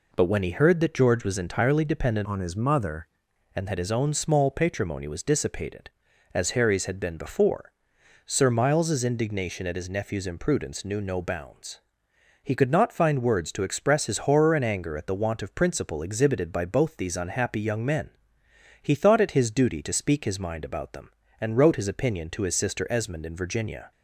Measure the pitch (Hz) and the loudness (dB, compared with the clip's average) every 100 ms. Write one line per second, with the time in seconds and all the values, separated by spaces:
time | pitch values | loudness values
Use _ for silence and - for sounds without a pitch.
0 | _ - 90 104 90 - 156 175 165 - | _ 0 2 2 0 4 4 4 0 4
1 | 127 120 101 92 87 - 120 147 156 156 | 4 4 0 -4 -4 0 2 2 0 0
2 | 127 107 101 101 90 92 127 151 95 78 | 0 0 -2 -4 -4 -2 0 0 0 -6
3 | - _ _ _ _ - 98 92 90 113 | -12 _ _ _ _ -8 -6 -4 -2 0
4 | 147 147 - 151 139 - 165 - 92 69 | 0 -2 2 2 2 2 -2 0 -4 -4
5 | 73 76 - 143 113 - 76 - - _ | -8 -6 0 0 0 -6 -10 -12 -20 _
6 | _ _ _ - 90 123 117 98 - 95 | _ _ _ -2 0 2 2 2 0 -4
7 | 95 82 - - 202 - - _ _ _ | -6 -6 -8 2 2 2 -10 _ _ _
8 | _ _ - - 131 117 131 156 165 147 | _ _ -6 2 4 4 4 2 2 0
9 | 123 117 110 101 90 - 90 90 87 98 | 0 -2 -2 -2 -4 -4 -4 -4 -4 -6
10 | - 101 92 85 - 135 69 - 95 104 | -4 -4 -4 -4 0 0 -2 -10 -6 -4
11 | 98 92 87 87 65 - - - _ _ | -2 -4 -4 -8 -10 -16 -18 -18 _ _
12 | _ _ _ _ - 127 131 160 240 - | _ _ _ _ -6 2 4 4 2 2
13 | 160 143 120 101 78 - 95 - - 147 | 2 2 2 0 0 -4 -4 -2 0 0
14 | - 104 - 147 156 160 120 98 85 76 | 0 -4 2 4 4 2 0 -2 -4 -8
15 | - 95 110 113 98 - 180 - 92 76 | -4 -2 -2 -2 -8 0 0 0 -6 -6
16 | 85 107 143 107 82 90 90 127 156 - | -6 2 2 2 -2 -2 0 0 0 -2
17 | 92 87 87 127 120 110 107 107 123 151 | -6 -4 -6 -4 -2 -2 -4 -2 -2 -4
18 | - _ _ _ _ _ - _ - 147 | -6 _ _ _ _ _ -20 _ -2 4
19 | 202 220 202 143 120 120 123 78 - - | 6 6 4 2 2 2 2 0 -4 -2
20 | - 147 - 95 90 82 76 80 69 69 | 0 0 0 -4 -6 -8 -6 -8 -8 -12
21 | - _ _ _ 110 113 156 147 101 - | -16 _ _ _ 0 6 6 6 -2 -2
22 | 131 95 80 - 92 - 101 - 92 120 | -2 -2 -6 -4 -2 0 -2 -4 -2 -2
23 | 104 82 80 82 90 113 - 67 - _ | -4 -8 -8 -6 -4 -4 -4 -8 -16 _